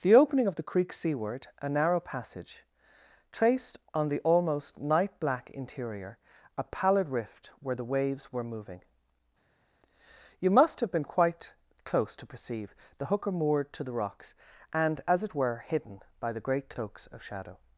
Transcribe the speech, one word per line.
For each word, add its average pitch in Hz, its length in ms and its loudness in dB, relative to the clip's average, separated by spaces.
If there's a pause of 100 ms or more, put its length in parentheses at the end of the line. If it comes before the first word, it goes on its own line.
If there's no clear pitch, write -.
The 196 140 8
opening 269 320 8
of 185 80 -2
the 156 80 -4
creek 180 300 0
seaward, 127 520 -2 (160)
a 147 80 -4
narrow 156 300 2
passage, - 640 -10 (680)
traced 247 460 2 (160)
on 151 160 2
the 143 120 0
almost 165 580 2
night 156 400 0
black 131 320 -2
interior 113 680 -8 (400)
a - 60 -4
pallid 190 440 2
rift 123 520 -6
where 131 160 -4
the 120 100 -6
waves 135 480 -2
were 123 100 -4
moving. 104 380 -10 (1600)
You 180 120 2
must 254 280 6
have 208 140 -2
been 156 180 -2
quite - 440 0 (280)
close 117 320 0
to - 120 -10
perceive 113 500 -8 (220)
the 139 80 -6
hooker 202 260 -2
moored 151 400 0
to - 100 -8
the 127 160 -4
rocks, - 360 -6 (380)
and, 156 360 0
as 180 160 2
it 208 100 -10
were, 123 320 -2
hidden 120 320 -4 (220)
by 117 140 -4
the 107 80 -6
great 135 260 -2
cloaks - 380 -8
of - 160 -18
shadow. 95 360 -10 (200)